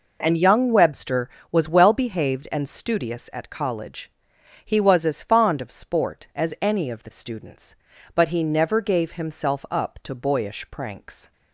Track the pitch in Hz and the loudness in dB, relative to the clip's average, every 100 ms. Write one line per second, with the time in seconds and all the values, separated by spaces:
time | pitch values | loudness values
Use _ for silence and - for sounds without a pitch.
0 | _ _ 160 165 185 220 254 220 165 143 | _ _ -2 4 4 4 4 4 4 2
1 | - 127 123 - _ 165 160 170 185 220 | -2 -2 -4 -12 _ 0 2 6 6 4
2 | 247 180 139 131 143 147 143 - - 220 | -2 -2 -2 -2 -4 -4 -4 -6 -4 -4
3 | 120 120 - 120 - - 143 110 123 - | -4 -6 -8 -12 -12 -6 -4 -4 -8 -12
4 | - _ _ _ _ - - 214 196 180 | -16 _ _ _ _ -20 -2 2 6 4
5 | 160 143 - 226 214 147 123 - - 170 | 4 -2 2 4 4 0 -6 -10 -4 -2
6 | 113 80 - - 165 - 202 214 135 113 | -2 -6 -12 -4 -4 -2 -2 0 -4 -6
7 | - - - 110 92 - - - _ _ | -8 -8 -6 -10 -12 -12 -12 -12 _ _
8 | - - 165 170 160 156 160 220 214 180 | -6 0 2 2 0 2 2 0 0 0
9 | 165 - 160 - 143 139 - 165 113 - | 0 -6 -8 -4 -2 -4 -4 -6 -6 -8
10 | - 127 139 139 104 - - - 120 98 | -12 -6 -2 -2 -2 -8 -14 -10 -10 -10
11 | - - - _ _ | -12 -14 -14 _ _